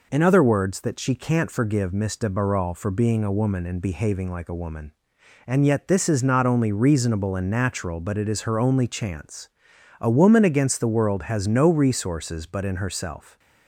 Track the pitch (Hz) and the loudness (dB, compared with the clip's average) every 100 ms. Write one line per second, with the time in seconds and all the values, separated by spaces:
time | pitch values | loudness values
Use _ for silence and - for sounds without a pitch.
0 | _ 139 175 185 127 104 95 - 120 - | _ 2 4 6 6 4 0 -4 -8 -6
1 | - 127 - 160 156 - 110 104 95 98 | -4 -4 0 -2 0 -2 -2 0 -2 -2
2 | 107 - 110 95 101 101 90 87 107 95 | -4 -4 -4 -2 0 0 -2 -4 -4 0
3 | 117 113 104 98 107 95 87 90 95 80 | 0 0 0 0 0 -2 -4 -4 -6 -2
4 | 107 92 92 87 85 85 85 78 76 _ | -2 -2 -4 -8 -8 -8 -8 -10 -14 _
5 | _ _ _ _ - 135 143 139 - 185 | _ _ _ _ -4 2 2 2 0 0
6 | - 143 135 127 127 123 110 101 131 147 | 2 0 2 2 2 2 0 2 4 4
7 | 120 107 98 92 92 113 127 - 90 82 | 2 0 -2 -2 -2 0 -2 -4 -8 -6
8 | 90 104 104 104 - 110 127 131 120 - | -4 -4 -2 -4 -2 0 2 2 0 -4
9 | 104 78 - - - _ _ _ - - | -8 -8 -12 -18 -20 _ _ _ -20 -4
10 | 117 120 196 226 202 143 135 - 117 113 | 0 4 6 6 4 2 0 -2 -2 0
11 | 107 101 - 110 98 117 160 156 135 120 | 0 -2 -4 -4 0 4 4 4 2 0
12 | 95 82 - 80 82 101 95 90 95 - | -4 -8 -8 -10 -8 -6 -4 -4 -6 -6
13 | 82 73 - _ _ _ | -10 -12 -18 _ _ _